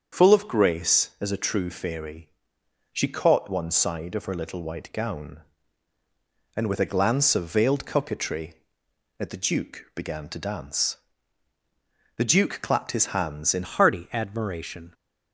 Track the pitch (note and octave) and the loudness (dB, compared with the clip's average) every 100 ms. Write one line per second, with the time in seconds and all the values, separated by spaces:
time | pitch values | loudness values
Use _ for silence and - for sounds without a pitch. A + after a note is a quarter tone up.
0 | _ - F#3 G#3 G3+ A2+ G2 E2+ F2 - | _ 6 8 8 4 4 4 4 2 2
1 | - _ G2+ G2 - G#2 F2+ - F2 E2 | 0 _ -4 -2 0 0 -2 -4 -6 -4
2 | D#2 D#2+ E2 _ _ _ _ _ _ - | -6 -10 -16 _ _ _ _ _ _ -2
3 | C#3+ - E3+ C#3+ - F#2 E2 - F#2+ E2 | -2 2 4 4 2 -4 0 0 0 -4
4 | E2+ G#2 - F2+ D#2+ F2+ D#2+ E2 - - | -6 -6 -4 -6 -4 -6 -6 -8 -6 -4
5 | A2+ D#2 D2+ D#2 - _ _ _ _ _ | -4 -4 -8 -14 -20 _ _ _ _ _
6 | _ _ _ _ _ - A2 F#2+ F#2+ F#2+ | _ _ _ _ _ -4 -2 0 0 2
7 | G2 C3 C#3 G2+ E2+ A2 A#2 C#3 - D3 | 2 2 2 0 0 2 2 0 0 -2
8 | - A2 - D#2+ D#2+ - _ _ _ _ | -2 -6 -4 -6 -8 -14 _ _ _ _
9 | _ _ G#2 F#2 - D#3+ - - - - | _ _ -8 -4 -2 -2 -2 -12 -12 -8
10 | E2+ D#2 D2 E2+ G2 G2 C#2+ - - - | -6 -8 -8 -8 -6 -6 -6 -4 -4 -4
11 | _ _ _ _ _ _ _ _ _ _ | _ _ _ _ _ _ _ _ _ _
12 | _ - B2 F3 G3+ - - B2+ - A#2 | _ -2 4 4 4 -2 0 0 0 -4
13 | - G2 E2 D2 D2+ F#2 F#2 - F#3+ F#2+ | -2 0 -2 -2 -2 -2 -4 4 4 2
14 | - A#2+ G#2+ A2 G#2+ E2+ E2 F2 E2+ _ | -6 -6 -4 -4 -4 -6 -8 -12 -16 _
15 | _ _ _ | _ _ _